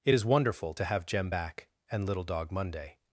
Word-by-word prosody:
It 135 - +8
is 125 -5 +6
wonderful 120 - +3
to - - -2
have 100 -5 -1
Jem 95 -2 0
back 85 -4 -4 0.2
and 105 -3 -1
little 95 -2 -1
Dog 85 -3 -3
Monday. 95 -3 -5
95 Hz, 210 wpm, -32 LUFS, 85-105 Hz, 0.2 s, It